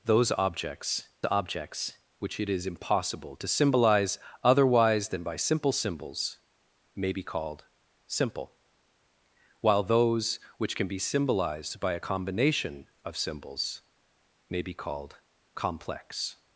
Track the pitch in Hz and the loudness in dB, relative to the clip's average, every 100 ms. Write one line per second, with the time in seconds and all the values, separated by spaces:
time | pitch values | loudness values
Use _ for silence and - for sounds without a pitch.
0 | - 110 120 107 95 90 80 73 - - | 4 4 4 2 0 0 -8 -8 -6 -6
1 | - _ - 101 95 82 76 - - - | -8 _ 0 0 0 -8 -8 -8 -10 -12
2 | _ _ 98 - 101 92 90 87 - 101 | _ _ -8 -4 -2 -2 -2 -8 0 0
3 | 82 85 73 69 95 - 143 131 117 104 | 0 -8 -10 -10 -4 2 4 6 6 4
4 | 98 - - - 120 131 135 120 113 107 | 2 -4 -12 0 4 6 6 6 6 4
5 | 101 87 87 82 - 156 143 - 104 78 | 0 -4 -4 -4 -2 0 0 0 -4 -4
6 | 71 71 - - _ _ _ _ _ - | -8 -8 -8 -10 _ _ _ _ _ -4
7 | 95 92 - 82 78 76 _ _ _ _ | -2 -2 -4 -6 -6 -10 _ _ _ _
8 | _ - 127 - 67 _ _ _ _ _ | _ -2 -2 -2 -10 _ _ _ _ _
9 | _ _ _ _ _ _ 110 101 95 117 | _ _ _ _ _ _ 4 4 4 4
10 | 117 117 110 - - _ 107 - 95 95 | 6 2 -2 -8 -12 _ -4 -2 -2 -2
11 | - 139 139 104 85 76 78 - 95 87 | -2 0 2 2 0 -2 -8 -4 -2 -2
12 | - 95 92 95 143 151 85 71 69 _ | -2 -2 -2 0 2 0 -4 -10 -16 _
13 | - - - 78 71 71 - - _ _ | -12 -6 -6 -6 -10 -8 -8 -8 _ _
14 | _ _ _ _ _ 90 87 87 - 73 | _ _ _ _ _ -6 -6 -8 -8 -8
15 | 71 - _ _ _ - 95 82 - - | -10 -18 _ _ _ -4 -4 -4 -8 -10
16 | - - - - _ | -10 -10 -10 -12 _